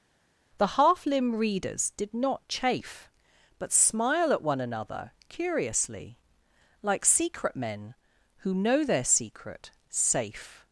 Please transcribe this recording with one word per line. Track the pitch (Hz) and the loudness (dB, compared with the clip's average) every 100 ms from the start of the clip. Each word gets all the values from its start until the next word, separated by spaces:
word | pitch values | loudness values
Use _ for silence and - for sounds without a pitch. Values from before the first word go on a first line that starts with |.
| _ _ _ _ _ - | _ _ _ _ _ 0
The | 202 | 0
half | - 302 359 294 | 6 6 6 2
limb | 277 247 | 0 0
readers | 220 220 190 - - - - | 0 0 0 -4 -4 -6 -4
did | 208 | -6
not | 233 262 - - | -2 -2 -2 -6
chafe | - 254 170 - - - _ _ _ _ _ | -2 0 0 -6 -18 -20 _ _ _ _ _
But | - | 0
smile | - - 220 240 320 330 | 4 4 4 0 2 2
at | 233 | 2
one | 151 135 | 2 0
another | 123 113 107 95 - _ _ | -2 -4 -6 -8 -10 _ _
curiously | - 349 311 127 - - 104 92 117 _ _ _ _ _ _ | -6 -2 -2 0 -2 -4 -6 -14 -18 _ _ _ _ _ _
Like | 208 196 | -2 2
secret | - - 339 - - - | 4 2 0 -2 -4 -2
men | 117 104 104 - _ _ _ _ | -6 -6 -12 -18 _ _ _ _
who | 190 | -2
know | 190 208 269 | 0 2 2
their | 285 156 | 2 0
secret | 123 - 110 - 107 - - _ _ | 2 0 0 -12 -14 -14 -18 _ _
safe. | - - 147 107 - - - _ | -2 0 0 -2 -10 -18 -20 _